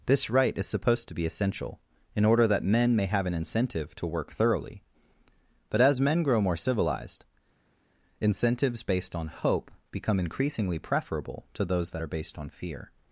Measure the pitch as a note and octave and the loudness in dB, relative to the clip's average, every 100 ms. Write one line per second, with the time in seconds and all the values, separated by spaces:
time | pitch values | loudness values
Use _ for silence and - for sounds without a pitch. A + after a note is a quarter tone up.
0 | - C#3 - B2+ B2+ - - G#2 - A#2+ | 2 2 4 2 2 0 -2 0 2 0
1 | - D#2+ E2 - G2 - A#1 - _ _ | -2 -2 -2 0 0 -2 -8 -10 _ _
2 | _ A2 G#2+ A2+ A2+ G2+ F#2 A2+ A#2+ A2+ | _ 2 4 6 4 4 2 2 4 2
3 | F#2+ G2+ F#2 E2+ E2 A2+ B2+ E2 D2+ - | 2 0 0 -2 0 0 -2 -4 -6 -6
4 | E2+ E2 D2+ - A#2 F#2 - - _ _ | -4 -4 -6 0 0 0 -4 -14 _ _
5 | _ _ _ _ _ _ _ G#2+ C3 B2+ | _ _ _ _ _ _ _ 2 4 4
6 | C#3 E3 D3+ A2+ F#2+ E2+ - A#2 E2 A#1 | 2 2 2 2 2 0 0 0 0 -2
7 | A1+ - - _ _ _ _ _ _ _ | -6 -10 -12 _ _ _ _ _ _ _
8 | _ _ G#2 G2+ A#2 B2 C3+ A#2+ - F#2 | _ _ 0 4 2 2 0 -2 -2 -2
9 | - E2+ D#2+ - C#3+ F2+ - - _ F2+ | -2 -6 -6 -2 0 0 -2 -20 _ -6
10 | - G2 F2 - C#3+ - F#2+ E2 - D3 | 0 0 0 -2 -2 -2 -2 -4 -2 -2
11 | - D#2 C#2+ - - - F2+ F2+ E2+ D#2+ | -2 -6 -6 -12 -14 -6 0 0 -2 -6
12 | D#2+ D#2+ D#2 - D2 - F2+ C#2+ - _ | -6 -6 -6 -8 -12 -8 -8 -8 -12 _
13 | _ | _